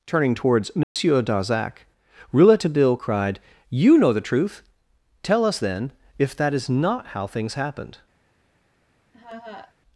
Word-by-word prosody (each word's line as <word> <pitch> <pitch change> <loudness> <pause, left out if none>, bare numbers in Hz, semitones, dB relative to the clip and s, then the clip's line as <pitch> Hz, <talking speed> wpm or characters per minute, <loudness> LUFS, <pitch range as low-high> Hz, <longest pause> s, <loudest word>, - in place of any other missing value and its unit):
Turning 145 -7 +1
towards 115 -4 0
Monsieur 150 -3 0
Darzac, 110 0 -4 0.5
Rouletabille 155 - +5
cried: 100 -5 -4 0.3
"You 245 - +6
know - - +4
the - - -2
truth! - - -3 0.6
Tell 215 +4 +1
us, 215 -4 0
then, 110 +4 -5 0.3
if 140 -1 -2
that 145 -1 -1
is 140 0 -4
not 175 - -1
how 100 0 -7
things 110 +2 -7
happened." 140 0 -9
135 Hz, 120 wpm, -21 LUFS, 115-160 Hz, 0.6 s, You